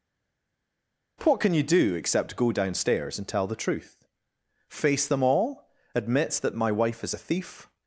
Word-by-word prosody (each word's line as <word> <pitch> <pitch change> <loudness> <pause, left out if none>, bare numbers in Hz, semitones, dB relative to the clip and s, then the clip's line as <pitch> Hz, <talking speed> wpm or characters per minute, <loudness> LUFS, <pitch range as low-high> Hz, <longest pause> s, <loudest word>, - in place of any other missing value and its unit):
"What 305 -5 +4
can 210 -4 +3
you 155 -3 +3
do 155 - +4
except 85 - -1
go 120 -1 +2
downstairs 95 -4 -1
and 100 - -8
tell 95 -2 -1
the 110 - -6
truth?" - - -5 0.6
"Face 140 -1 +1
them 135 -3 +1
all? 220 - +1 0.3
Admit 135 +6 +1
that - - 0
my 115 -1 0
wife 115 +2 0
is - - -3
a - - -5
thief?" 180 +3 -6
130 Hz, 160 wpm, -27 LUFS, 110-155 Hz, 0.6 s, What